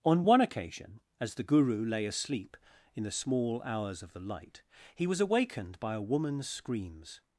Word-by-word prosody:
On 165 Hz, +2 st, +5 dB
one 235 Hz, +5 st, +9 dB
occasion, 105 Hz, -, -2 dB, 0.2 s
as 120 Hz, -3 st, -4 dB
the -, -, -5 dB
Guru 130 Hz, -7 st, +4 dB
lay 110 Hz, -2 st, -1 dB
asleep 105 Hz, -, -4 dB, 0.4 s
in 110 Hz, -, -5 dB
the 105 Hz, -, -6 dB
small 120 Hz, -3 st, 0 dB
hours 105 Hz, -6 st, -5 dB
of 90 Hz, -2 st, -17 dB
the -, -, -12 dB
light, 100 Hz, -1 st, -11 dB, 0.3 s
he 175 Hz, -, 0 dB
was 185 Hz, +1 st, 0 dB
awakened 205 Hz, -, +1 dB
by 110 Hz, -1 st, -4 dB
a 110 Hz, -, -4 dB
woman's 140 Hz, +4 st, -1 dB
screams. 90 Hz, -10 st, -7 dB
115 Hz, 180 wpm, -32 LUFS, 105-150 Hz, 0.4 s, one